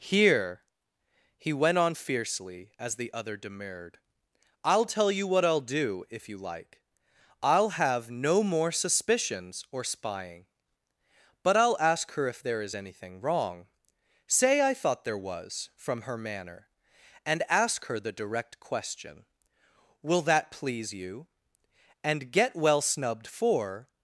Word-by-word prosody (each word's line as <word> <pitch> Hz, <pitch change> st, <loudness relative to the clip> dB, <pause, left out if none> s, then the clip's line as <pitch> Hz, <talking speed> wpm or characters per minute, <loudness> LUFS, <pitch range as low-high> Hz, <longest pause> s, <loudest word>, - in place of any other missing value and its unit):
Here," 195 Hz, -, +4 dB, 0.7 s
he 155 Hz, -, -3 dB
went 160 Hz, +5 st, +3 dB
on 170 Hz, -1 st, +4 dB
fiercely 100 Hz, -, -5 dB
as 120 Hz, 0 st, -4 dB
the 120 Hz, -1 st, -8 dB
other 110 Hz, -2 st, -7 dB
demurred, 100 Hz, -4 st, -13 dB, 0.6 s
"I'll 230 Hz, +2 st, +4 dB
tell 215 Hz, -2 st, +2 dB
you 195 Hz, 0 st, -2 dB
what 185 Hz, -1 st, +4 dB
I'll 160 Hz, -3 st, +3 dB
do 130 Hz, -8 st, -3 dB
if 115 Hz, -1 st, -13 dB
you 105 Hz, -3 st, -12 dB
like. 85 Hz, -4 st, -12 dB, 0.6 s
I'll 205 Hz, -5 st, +4 dB
have 120 Hz, -7 st, +1 dB
no 145 Hz, -, +2 dB
more 165 Hz, -5 st, +1 dB
suspicions 180 Hz, -, +1 dB
or 130 Hz, -2 st, -6 dB
spying, 95 Hz, -5 st, -6 dB, 1.0 s
but 190 Hz, +2 st, +5 dB
I'll 235 Hz, +2 st, +6 dB
ask 160 Hz, +1 st, +2 dB
her 145 Hz, -3 st, -1 dB
if 125 Hz, -, -6 dB
there 110 Hz, -2 st, -3 dB
is 105 Hz, 0 st, -7 dB
anything 95 Hz, -2 st, -13 dB
wrong: 130 Hz, -, -2 dB, 0.6 s
say 270 Hz, +3 st, +6 dB
I 270 Hz, -1 st, +4 dB
thought 265 Hz, -, -2 dB
there 105 Hz, -, -4 dB
was 95 Hz, -1 st, -8 dB
from 115 Hz, -, -6 dB
her 125 Hz, -2 st, -6 dB
manner 100 Hz, -6 st, -10 dB, 0.6 s
and -, -, +1 dB
ask -, -, +3 dB
her -, -, -3 dB
the -, -, -8 dB
direct 110 Hz, +2 st, -6 dB
question. -, -, -8 dB, 0.8 s
Will 175 Hz, +4 st, +2 dB
that 155 Hz, -1 st, +3 dB
please 115 Hz, -6 st, -6 dB
you?" 95 Hz, -1 st, -12 dB, 0.7 s
"And 150 Hz, -4 st, -2 dB
get 245 Hz, -, +4 dB
well 155 Hz, -2 st, +5 dB
snubbed 120 Hz, -6 st, -1 dB
for 115 Hz, -, -1 dB
125 Hz, 140 wpm, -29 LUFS, 100-170 Hz, 1.0 s, I'll